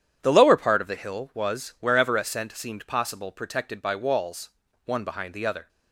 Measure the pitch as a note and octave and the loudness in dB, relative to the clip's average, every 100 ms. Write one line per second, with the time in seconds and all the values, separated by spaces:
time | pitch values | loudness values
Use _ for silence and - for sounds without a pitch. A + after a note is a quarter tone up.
0 | _ _ B2+ D#3+ C#4+ - A2+ G#2+ F#2+ G2 | _ _ 4 8 8 6 4 0 0 -8
1 | G#2+ G2 C3+ A2+ G2+ A#2 - _ A#2+ B2 | -6 -8 -8 -4 -4 -4 -10 _ 2 2
2 | B2+ A#2 G2 A2+ A2 - A#2+ G#2 - B2 | 4 0 -2 -6 -8 -10 -12 -12 -6 -4
3 | A#2 G2+ G2 - A2 C3 - G#2 G2+ G2+ | -4 -8 -12 -10 -6 -6 -6 -6 -4 -2
4 | C3 B2+ F2 E2+ - _ _ _ - B2 | 0 -2 -2 -12 -16 _ _ _ -6 -4
5 | G#2 G2+ F#2 F#2+ A2 F#2 - _ _ | -4 -8 -10 -4 -4 -4 -12 _ _